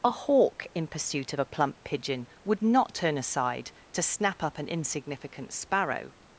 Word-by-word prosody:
A 240 - +7
hawk 275 +2 +4
in 165 -3 -2
pursuit 145 -3 -3
of 150 - -5
a 140 - +3
plump 145 0 -1
pigeon 135 -4 -4 0.2
would 215 0 +1
not 240 +4 +5
turn 160 -4 +1
aside 125 -1 -1 0.2
to 180 - -1
snap 195 +2 +2
up 155 -1 -2
an 150 - -6
insignificant 150 -4 -5
sparrow. - - -1
155 Hz, 170 wpm, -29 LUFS, 140-190 Hz, 0.2 s, A